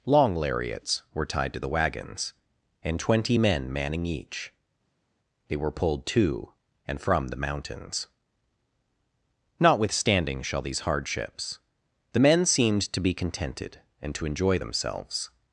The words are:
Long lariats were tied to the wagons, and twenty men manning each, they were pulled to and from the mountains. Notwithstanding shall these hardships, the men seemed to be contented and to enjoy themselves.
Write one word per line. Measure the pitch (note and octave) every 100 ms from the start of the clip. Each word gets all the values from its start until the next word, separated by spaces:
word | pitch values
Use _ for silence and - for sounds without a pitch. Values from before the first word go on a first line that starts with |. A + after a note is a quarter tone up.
Long | - D3 B2
lariats | E2+ D2 A#1+ A#1+ A1 - - _
were | D#2 D2+
tied | D2 C2+
to | A#1+
the | C2+
wagons, | D#2+ D#2 - - - - _ _ _ _ _
and | A2+ A2+
twenty | - A2+ A2 A#2
men | G#2+ D2 C2
manning | C#2 C#2+ E2 E2+
each, | D2 - - - _ _ _ _ _ _ _ _ _ _
they | D2
were | D2+
pulled | - F2 D2 -
to | A#2+ F2+ A1+ - _ _ _ -
and | C#2
from | - E2+ C2
the | B1
mountains. | C#2+ D2 - A#1 - - - _ _ _ _ _ _ _ _ _ _ _ _ _ _ _
Notwithstanding | E3 B2 G#2+ - - G2 C#2+ C2+
shall | - C#2+
these | C2+ C2+
hardships, | - D2+ C#2 - G#1 - - - _ _ _ _ _
the | -
men | C#3+ E3+
seemed | F3+ - A#2 G#2 -
to | -
be | F#2
contented | F2 F2 - D2 C2 - - _ _
and | D2
to | C#2+ D#2
enjoy | D2+ F#2 F#2
themselves. | A#1 - A1+ G1+ G1+ - - _ _